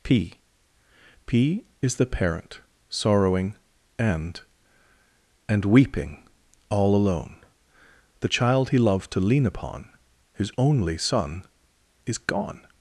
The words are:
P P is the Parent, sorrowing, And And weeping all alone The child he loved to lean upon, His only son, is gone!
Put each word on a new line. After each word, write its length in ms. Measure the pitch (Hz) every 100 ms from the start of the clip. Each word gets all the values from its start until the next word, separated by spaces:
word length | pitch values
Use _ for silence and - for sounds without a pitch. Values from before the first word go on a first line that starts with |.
P 300 | - 123 87 - _ _ _ _ _ _ - _ -
P 380 | 117 139 196 - _
is 140 | 131 -
the 100 | 127
Parent, 540 | - 90 82 - - _ _ _
sorrowing, 680 | - 110 101 95 92 95 104 _ _ _ -
And 420 | 113 80 80 - - _ _ _ _ _ _ _ _ _ -
And 160 | 104
weeping 600 | 98 120 139 - 73 76 - _ _ _ _
all 260 | 104 101
alone 460 | 101 101 82 - - - _ _ _ _ _ _ _
The 80 | 107
child 420 | - 123 131 127
he 80 | 131
loved 320 | 110 95 -
to 80 | 98
lean 240 | 95 139
upon, 460 | 117 - 67 - - _ _ _ _
His 180 | - 98 -
only 420 | 135 147 85 82
son, 460 | - 123 73 85 - _ _ _ _ _
is 140 | - 113
gone! 480 | - 202 - 87 _ _